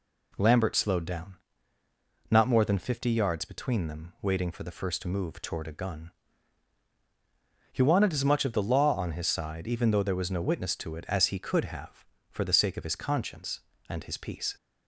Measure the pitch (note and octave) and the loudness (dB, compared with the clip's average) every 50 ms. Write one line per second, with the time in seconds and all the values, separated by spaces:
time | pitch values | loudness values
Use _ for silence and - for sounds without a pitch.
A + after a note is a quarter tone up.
0 | _ _ _ _ _ _ _ - G2 A2 B2 A#2+ A2 G#2+ - - - G#2 F#2+ F2 | _ _ _ _ _ _ _ 2 6 6 6 6 4 2 2 0 0 2 0 0
1 | E2+ F2 F2+ E2 F2 F#2+ F#2 _ _ _ _ _ _ _ _ _ _ _ _ _ | 0 -2 -6 -6 -8 -12 -16 _ _ _ _ _ _ _ _ _ _ _ _ _
2 | _ _ _ _ _ - A2 A2 G#2+ B2 B2 A2+ G#2+ G2+ G2+ F#2+ - - A#2+ - | _ _ _ _ _ 4 4 4 4 6 4 4 4 4 2 0 0 -2 -4 -2
3 | - B2 A2+ A2+ G#2 F#2 E2+ D#2+ - - F#2 - - - B2 G#2+ E2+ D#2 D2+ D#2 | 0 0 0 2 2 0 0 -4 -6 -10 -12 -8 -4 -2 0 0 0 -2 -6 -8
4 | - E2 _ _ - G2 F#2+ F2+ F2+ F2 - - F2 F2 - - - F#2 - - | -10 -14 _ _ 0 0 2 2 0 -2 -2 -4 -8 -8 -6 -6 -4 -4 -4 -4
5 | - F2 F#2 G2+ F#2 E2 D#2+ - - - - D#2+ D#2 D#2 D2+ - F#2+ F#2+ E2 D#2 | -4 -2 -2 -2 -2 -4 -6 -10 -8 -6 -6 -4 -4 -6 -6 -6 -6 -6 -6 -8
6 | D#2+ E2 _ _ _ _ _ _ _ _ _ _ _ _ _ _ _ _ _ _ | -10 -14 _ _ _ _ _ _ _ _ _ _ _ _ _ _ _ _ _ _
7 | _ _ _ _ _ _ _ _ _ _ _ _ _ _ _ - B2+ C3+ E3 G3 | _ _ _ _ _ _ _ _ _ _ _ _ _ _ _ 2 4 6 6 6
8 | G#3+ G3 D#3+ C3+ C3+ C#3 D3 C#3+ - B2+ - G#2+ G2 G#2 B2 C#3 D3 D3+ C3+ F#2 | 4 4 2 0 2 2 2 2 2 0 0 0 2 4 4 4 4 4 2 2
9 | F2+ F2 D#2 F2 E2 - - - D#2+ D#2 D#2+ E2 E2 A2 A#2+ A2+ A#2+ A2+ G#2 G#2 | 0 -2 -2 -2 -4 -4 -4 -4 -4 -6 -6 -8 -4 -4 0 2 4 4 4 4
10 | G2 G2 F#2 F#2 F2+ E2+ F#2 F2 E2+ B2 E3+ - G2+ F2+ - - - F2 D#2 E2 | 2 2 0 0 0 0 0 0 0 0 0 -2 -2 -6 -6 -6 -6 -6 -6 -6
11 | - - G2 G2 - - G2 F#2 - - - F3 A#2+ D#2+ - C#2+ E2 - - - | -4 -2 0 0 0 0 -2 -6 -4 0 0 0 0 -2 -8 -8 -10 -12 -18 -20
12 | _ _ _ _ _ _ _ - G2 F2+ F2 - - G2 - - - D#2+ - - | _ _ _ _ _ _ _ -4 0 2 2 2 2 0 -2 -4 -6 -6 -8 -6
13 | - - D3 C3+ - - - - F#2 - - - _ _ _ _ _ - E2+ E2 | -4 -2 -2 -2 -2 -6 -10 -12 -12 -12 -12 -12 _ _ _ _ _ -8 -8 -8
14 | - - - - - - F#2 - - - - _ _ _ _ _ _ | -6 -8 -10 -8 -8 -10 -8 -6 -8 -8 -8 _ _ _ _ _ _